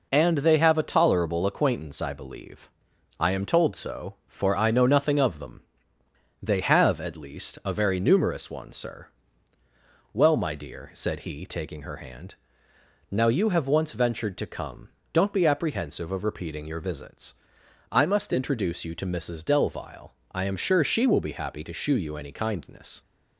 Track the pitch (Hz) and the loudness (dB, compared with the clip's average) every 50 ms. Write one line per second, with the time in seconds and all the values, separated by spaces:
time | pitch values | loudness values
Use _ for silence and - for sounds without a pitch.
0 | _ _ 131 143 165 175 170 147 135 160 160 151 160 160 156 156 147 - - 160 | _ _ 2 2 4 4 2 4 4 4 6 6 6 4 4 2 0 2 4 4
1 | 170 143 101 90 87 78 82 85 92 101 - - 151 135 123 78 78 76 - - | 6 6 6 4 2 2 0 0 0 0 0 2 2 2 2 0 -6 -10 -6 -4
2 | 80 73 71 71 73 65 64 60 53 - - - - _ _ _ _ _ _ _ | -4 -4 -4 -8 -10 -10 -10 -12 -12 -16 -18 -20 -20 _ _ _ _ _ _ _
3 | _ _ _ _ 80 87 98 95 98 - - 170 170 131 - - - 69 60 64 | _ _ _ _ 0 0 2 0 0 2 4 4 4 4 0 -2 -6 -6 -6 -6
4 | 76 98 - _ _ _ _ - 101 95 95 90 110 113 113 123 127 127 143 139 | -8 -10 -12 _ _ _ _ 0 2 2 2 4 2 4 4 4 4 6 4 2
5 | - 151 143 147 135 113 80 76 69 60 57 50 _ _ _ _ _ _ _ _ | 2 2 2 2 2 2 0 -4 -12 -12 -14 -18 _ _ _ _ _ _ _ _
6 | _ _ _ _ _ _ _ _ - - 101 92 - - 151 175 170 113 87 76 | _ _ _ _ _ _ _ _ -2 0 0 0 2 4 4 6 6 4 2 0
7 | 80 87 - 80 73 69 71 76 - - - - _ 101 92 98 107 101 95 92 | -4 -8 -8 -8 -12 -10 -8 -6 -6 -6 -6 -6 _ -4 0 0 0 2 2 2
8 | 95 120 185 196 131 90 73 65 - - 76 67 57 55 - - - - 50 - | 4 4 4 4 4 0 -2 -4 -8 -8 -10 -12 -10 -12 -12 -10 -10 -10 -12 -12
9 | - _ _ _ _ _ _ _ _ _ _ _ _ _ _ _ _ _ _ _ | -18 _ _ _ _ _ _ _ _ _ _ _ _ _ _ _ _ _ _ _
10 | _ _ - 107 143 160 160 123 92 80 76 71 71 67 - 65 69 - - - | _ _ 2 4 4 4 4 2 0 -2 -4 -6 -8 -12 -12 -14 -16 -14 -10 -4
11 | - 90 78 - - 90 73 71 - - - 87 80 - 78 76 73 85 73 - | -4 -2 -4 -4 -6 -10 -8 -8 -10 -6 -6 -6 -6 -6 -8 -10 -10 -10 -10 -10
12 | 76 65 64 65 87 95 - _ _ _ _ _ _ _ _ _ _ _ _ _ | -12 -14 -14 -14 -14 -16 -16 _ _ _ _ _ _ _ _ _ _ _ _ _
13 | _ _ 98 104 113 117 117 160 214 220 180 170 135 135 143 156 160 - - 110 | _ _ 0 2 4 4 4 2 2 2 2 0 2 2 2 2 2 0 0 0
14 | 123 120 113 - - 104 92 - 107 - - - 82 67 62 55 55 - _ _ | 0 0 0 -2 -4 -6 -4 -6 -8 -8 -6 -8 -6 -6 -8 -12 -18 -20 _ _
15 | _ _ - 160 190 202 - 196 175 156 143 - 170 156 - 104 85 76 - - | _ _ 2 2 2 2 2 2 2 2 2 2 -2 -4 -2 -4 -6 -4 -6 -6
16 | 85 82 95 92 98 107 - - 92 80 73 76 76 78 80 82 80 92 82 60 | -4 -4 -4 -2 -2 -4 -4 -2 -6 -6 -6 -6 -8 -6 -6 -4 -4 -4 -6 -6
17 | 62 - _ _ - - - _ _ _ _ _ _ _ _ _ _ _ - 120 | -10 -16 _ _ -12 -12 -12 _ _ _ _ _ _ _ _ _ _ _ 0 0
18 | 143 175 196 208 - - - 127 127 - 135 110 101 87 85 - - 82 82 - | 2 2 0 -2 0 0 -2 -2 0 -2 -2 0 0 -2 -2 -4 -6 -8 -6 -4
19 | 101 92 90 85 - - 85 80 - - 143 147 123 87 - - - - - - | -4 -2 -2 -4 -4 -6 -8 -6 0 2 2 4 2 0 -2 -6 -12 -12 -16 -18
20 | - - _ _ _ _ - 92 95 196 196 185 - - 190 180 147 - - 220 | -18 -20 _ _ _ _ -4 -2 -2 -2 -2 -2 0 2 4 4 4 2 2 2
21 | 254 262 175 104 82 78 73 - 78 69 - 73 78 - 87 - - - 139 110 | 4 4 4 2 2 -2 -6 -4 -6 -6 -6 -8 -10 -8 -8 -4 0 0 2 2
22 | 82 73 76 73 73 71 71 - 110 110 107 87 71 - - - - - - - | 0 -2 -6 -6 -8 -10 -6 -2 -2 -2 -2 -4 -6 -10 -20 -18 -16 -16 -16 -16
23 | _ _ _ _ _ _ _ | _ _ _ _ _ _ _